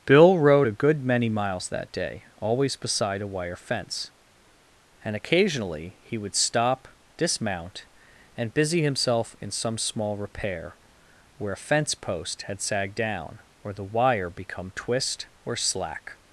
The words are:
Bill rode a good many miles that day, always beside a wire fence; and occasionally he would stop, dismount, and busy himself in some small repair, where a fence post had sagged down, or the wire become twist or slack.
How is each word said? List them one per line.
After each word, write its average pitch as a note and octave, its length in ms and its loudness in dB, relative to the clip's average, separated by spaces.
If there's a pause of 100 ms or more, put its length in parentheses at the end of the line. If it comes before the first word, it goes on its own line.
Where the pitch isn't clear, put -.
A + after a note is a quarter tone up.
Bill E3 340 10
rode C#3+ 280 6
a A#2 60 2
good C#3+ 340 2
many A#2+ 240 2
miles G2+ 400 -2
that - 240 -8
day, E2 300 -6 (180)
always B2 360 0
beside G2+ 440 -2
a G#2 60 -6
wire F2+ 320 -6
fence; - 520 -8 (960)
and G#2+ 120 -4
occasionally G#2+ 840 0
he - 140 -8
would G2+ 200 -6
stop, B2 500 0 (300)
dismount, F#2+ 680 -4 (520)
and A#2 180 -6
busy D3+ 280 2
himself B2 580 0
in G#2 100 -8
some A2+ 260 -4
small G#2 400 -4
repair, F#2+ 600 -8 (600)
where G#2 160 -4
a F#2 40 -6
fence - 380 0
post - 480 -8
had G2+ 200 -8
sagged G2 320 -4
down, G#2+ 460 -4 (240)
or G#2 80 -8
the G2 120 -8
wire G#2+ 460 0
become F#2 440 -12
twist - 520 -4 (180)
or A#2+ 120 -4
slack. - 560 -6 (200)